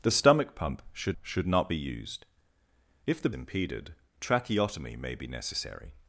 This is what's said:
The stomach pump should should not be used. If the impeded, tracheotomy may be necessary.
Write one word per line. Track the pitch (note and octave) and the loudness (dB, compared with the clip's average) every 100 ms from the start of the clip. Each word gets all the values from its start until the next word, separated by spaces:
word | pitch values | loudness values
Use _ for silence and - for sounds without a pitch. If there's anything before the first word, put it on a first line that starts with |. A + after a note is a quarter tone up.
The | A2+ | 2
stomach | - C#3+ D3+ C3+ | 8 8 8 2
pump | - D#2 C2+ - | -4 -4 -4 -12
should | - - F2+ | -6 -4 -4
should | - - F2 | -4 -2 4
not | F#2 - | 4 4
be | E2 | -2
used. | C#2 A1+ A1 - - _ _ _ _ _ _ _ - | -4 -8 -10 -14 -16 _ _ _ _ _ _ _ -4
If | E3+ | 0
the | C#3+ | -2
impeded, | C2 B1+ G2 F2+ A1+ - - _ _ | -4 -6 -4 -2 -4 -10 -18 _ _
tracheotomy | - B2 - G#2 G#2 E2 B1 | 0 0 2 2 2 -2 -10
may | A#1 B1+ B1+ | -8 -8 -8
be | B1 | -8
necessary. | B1 - - G#1 G1+ - - | -8 -6 -6 -6 -12 -14 -18